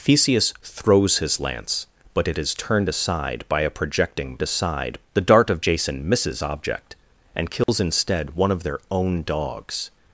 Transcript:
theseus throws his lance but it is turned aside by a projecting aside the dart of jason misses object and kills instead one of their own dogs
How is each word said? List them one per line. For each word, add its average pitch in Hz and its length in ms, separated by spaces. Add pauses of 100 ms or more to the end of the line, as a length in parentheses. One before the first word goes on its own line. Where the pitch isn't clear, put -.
theseus 139 600
throws 98 560
his 76 200
lance 64 460 (300)
but - 120
it 82 120
is 73 160
turned 101 340
aside 73 640
by 76 100
a 76 100
projecting 73 720
aside 73 560 (140)
the 98 100
dart 110 280
of 87 100
jason 76 480
misses - 340
object - 560 (400)
and 85 140
kills - 280
instead 82 580
one 95 140
of 92 120
their 73 180 (100)
own 92 320
dogs 110 680 (240)